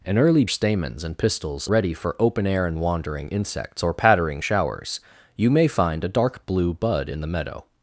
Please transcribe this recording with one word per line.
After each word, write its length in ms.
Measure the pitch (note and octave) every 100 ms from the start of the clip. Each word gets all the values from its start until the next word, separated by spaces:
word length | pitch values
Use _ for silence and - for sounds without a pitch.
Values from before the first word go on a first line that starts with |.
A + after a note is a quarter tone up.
In 140 | - G#2
early 280 | D#3 E3 G#2+
stamens 580 | - G#2+ G#2 D2 A1
and 140 | E2 E2+
pistils 480 | A2 - - C#2+ -
ready 280 | A2 F#2+
for 200 | D#2+ F2 -
open 260 | A#2 - G2
air 220 | F#2+ F2+
and 100 | D#2+
wandering 500 | E2+ E2+ D2+ D2 D2
insects 520 | G2+ G2+ - - -
or 100 | E2+
pattering 480 | E2 A2+ G2 D#2+ C#2+
showers, 640 | - G2+ D2+ G1+ - - _ - _
you 140 | - A2+
may 180 | D3+ E3
find 380 | - E2+ D#2+
a 40 | F2+
dark 360 | A2+ B2 -
blue 300 | - F#2 F2
bud 340 | E2 A2+ D#2+ D2
in 120 | D#2
the 60 | D#2
meadow. 380 | E2+ D2 - _ _